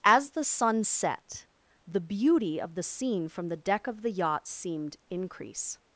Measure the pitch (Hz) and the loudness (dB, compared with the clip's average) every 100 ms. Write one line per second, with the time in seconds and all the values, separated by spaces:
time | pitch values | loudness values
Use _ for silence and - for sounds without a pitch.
0 | 202 240 285 - 294 - 226 220 208 - | 8 6 4 -4 -4 2 2 2 0 0
1 | 170 - _ - - _ _ _ - 185 | -2 -2 _ -18 -18 _ _ _ -4 -4
2 | 165 202 269 339 196 156 165 165 165 - | -2 0 4 4 2 -2 -4 -6 -8 -4
3 | 262 196 160 - 175 165 190 208 - 214 | -2 0 -2 -4 -6 -4 0 0 0 -4
4 | 226 185 165 151 - - 180 156 151 - | -4 0 0 0 -4 -10 -6 -4 -6 -10
5 | _ 180 185 - 110 - - - _ | _ -6 -6 -10 -12 -10 -10 -12 _